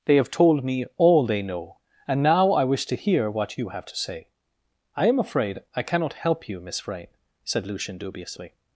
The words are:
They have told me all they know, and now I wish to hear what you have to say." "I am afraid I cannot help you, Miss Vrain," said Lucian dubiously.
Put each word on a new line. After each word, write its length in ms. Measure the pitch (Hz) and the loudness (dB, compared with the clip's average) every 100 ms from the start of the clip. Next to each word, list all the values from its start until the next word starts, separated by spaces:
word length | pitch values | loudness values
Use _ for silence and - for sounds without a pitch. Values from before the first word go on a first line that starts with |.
They 100 | - | 6
have 160 | 143 127 | 4 4
told 320 | - 170 147 | 4 6 6
me 220 | 131 131 123 - | 0 -4 -6 2
all 280 | 170 165 | 6 6
they 160 | 117 104 | 4 -2
know, 360 | 98 87 85 - _ _ - | -2 -8 -10 -18 _ _ -4
and 160 | 139 | 0
now 300 | 147 175 190 | 2 4 4
I 100 | 143 | 2
wish 220 | 131 135 - | 2 0 -2
to 80 | |
hear 340 | 123 - 170 107 | -4 0 0 0
what 280 | 107 104 - | -2 -4 -6
you 120 | 104 | -8
have 160 | 92 | -8
to 100 | - | -10
say." 320 | - - 85 _ _ _ _ _ _ _ | -10 -8 -10 _ _ _ _ _ _ _
"I 120 | - 185 | 0 2
am 120 | 269 | 2
afraid 420 | 196 143 104 98 _ | 0 -2 -2 -4 _
I 80 | - | -8
cannot 300 | - 175 156 | -2 -2 -2
help 360 | - 165 160 - | -4 -2 -2 -4
you, 100 | 92 | -10
Miss 200 | 90 - | -8 -10
Vrain," 280 | - 92 85 _ _ _ | -8 -10 -12 _ _ _
said 240 | - 113 95 | -6 -6 -6
Lucian 300 | 98 - 92 | -8 -8 -10
dubiously. 560 | 98 90 87 - 90 _ _ | -10 -12 -14 -16 -18 _ _